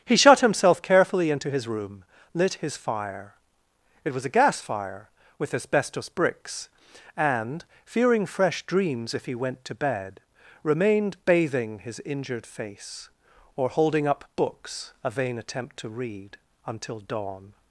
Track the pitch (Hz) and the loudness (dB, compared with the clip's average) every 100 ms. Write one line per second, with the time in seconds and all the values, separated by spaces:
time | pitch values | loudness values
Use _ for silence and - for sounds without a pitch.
0 | - 233 277 262 240 - 190 170 - 190 | 2 8 10 10 6 6 4 4 6 6
1 | 190 190 165 143 147 139 117 107 101 101 | 6 2 0 0 -2 -4 -4 -6 -6 -12
2 | - _ _ 170 185 - 156 - - 110 | -20 _ _ -2 -2 -2 -8 -6 -4 -4
3 | 104 98 101 _ _ _ _ _ _ _ | -4 -8 -14 _ _ _ _ _ _ _
4 | 156 131 135 220 277 - - 107 98 95 | -6 -4 0 4 4 2 -6 -6 -6 -10
5 | 107 _ _ _ 147 139 - 151 - - | -18 _ _ _ -6 -6 2 0 0 -8
6 | - - 165 - - - - _ _ - | -8 -2 -2 -2 -14 -14 -14 _ _ -20
7 | - - 151 120 110 160 - _ _ 226 | -16 -2 0 0 -4 -10 -14 _ _ 0
8 | 247 226 185 - 185 - - 180 185 123 | 2 2 -2 0 0 0 -4 -2 -2 -4
9 | 117 123 - 120 131 123 - 110 147 110 | -6 -8 -6 -6 -6 -6 -14 -4 -4 -4
10 | 95 95 _ _ - - 151 156 208 214 | -8 -16 _ _ -20 -8 -2 2 4 2
11 | 208 - - 170 160 131 110 107 120 113 | 0 -2 4 4 4 -2 -4 -8 -12 -12
12 | 147 143 131 120 - - 107 101 - - | -8 -8 -6 -8 -8 -12 -12 -12 -16 -16
13 | - _ _ _ _ - 127 - 156 151 | -18 _ _ _ _ -4 -2 2 2 2
14 | 147 143 - - 143 - - - - _ | 0 -2 -6 -4 -4 -4 -16 -14 -16 _
15 | 131 117 127 120 - 135 120 - 117 110 | -6 -4 -4 -6 -8 -10 -10 -14 -12 -10
16 | 123 101 101 - _ _ - 113 - 110 | -10 -12 -16 -20 _ _ -14 -12 -10 -12
17 | 98 113 98 95 98 _ _ | -8 -8 -6 -12 -18 _ _